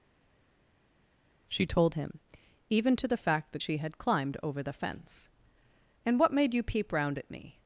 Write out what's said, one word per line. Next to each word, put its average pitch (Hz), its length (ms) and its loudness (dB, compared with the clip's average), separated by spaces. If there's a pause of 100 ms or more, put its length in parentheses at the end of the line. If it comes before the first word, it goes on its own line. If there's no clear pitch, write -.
(1500)
She - 140 0
told 165 300 4
him, - 240 -6 (500)
even 226 280 4
to - 100 -4
the 240 100 0
fact 156 340 -2
that 151 120 -6
she 156 160 -2
had 156 200 -6
climbed 139 460 0
over 143 180 -4
the 131 120 -6
fence. - 560 -10 (760)
'And 240 140 2
what 320 140 6
made 285 200 4
you 240 80 2
peep 214 300 -2
round 147 260 0
at - 140 -10
me? - 240 -14 (120)